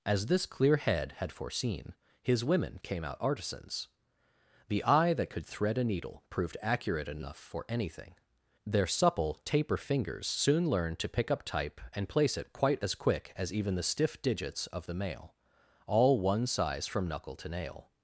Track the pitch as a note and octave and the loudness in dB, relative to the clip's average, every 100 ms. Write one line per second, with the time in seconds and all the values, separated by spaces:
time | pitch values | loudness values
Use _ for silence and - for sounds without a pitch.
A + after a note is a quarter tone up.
0 | - G#2 A2 F#3 - - C#3 D3+ - E2+ | 0 0 2 0 0 2 4 4 2 0
1 | C#2+ - E2 - B1+ - B2 D2+ - - | -2 -6 -8 -6 -8 -4 -4 -4 -8 -18
2 | _ _ - B2 A#2+ F3 D#2+ E2+ - F2+ | _ _ 0 0 2 2 0 -6 -6 -4
3 | D#2 - C3 D3 - - - - - _ | -4 -2 -2 -2 -6 -10 -10 -10 -10 _
4 | _ _ _ _ _ _ _ G#2 - D3 | _ _ _ _ _ _ _ 0 4 6
5 | E3+ D3 F2+ - - - G#2 A2 A#2+ F2+ | 6 2 0 -4 -8 -2 0 2 0 -2
6 | - - _ - E2+ - G#2+ A#2+ - D#2+ | -4 -12 _ -2 -2 -2 -2 -2 0 -2
7 | D2 D2+ C#2+ - - D#2 - A#2+ F2+ - | -4 -6 -8 -10 -10 -10 -4 -2 -2 -6
8 | - - _ _ _ _ - G2+ F#2 - | -16 -20 _ _ _ _ 0 2 2 4
9 | F3 - D#2 - - D3+ D3+ F#2 - C#3 | 4 4 -2 -2 0 0 2 -2 0 0
10 | G2+ A1 - - - D#3 E3+ G2+ E2 E2+ | 0 -4 -6 0 2 2 2 2 0 -2
11 | - - A#2 C#3 - D#2+ D2 - - G2+ | -2 -2 0 -2 -2 -2 -4 -8 -10 -6
12 | G2 D3+ D3 - - - C3+ D3 G2+ - | 0 2 2 0 -8 0 2 2 -2 0
13 | - F#2 - - F#2 G#2+ G2+ F2+ - - | 2 2 -4 -6 -2 0 0 0 -2 0
14 | D3+ - C3+ G2 C#2+ - - F2 - F2 | -2 0 -2 -2 -4 -6 -8 -8 -6 -4
15 | F#2+ - E2 _ _ _ _ _ - G#2 | -4 -6 -12 _ _ _ _ _ 0 4
16 | C3 B2+ F#2 G#2 B2 - D#2+ C#2 - G#2 | 6 6 4 2 0 0 0 -2 -2 -2
17 | F2 D2 - C2+ D#2 F2 D#2+ - - _ | -2 -4 -6 -10 -6 -6 -6 -10 -18 _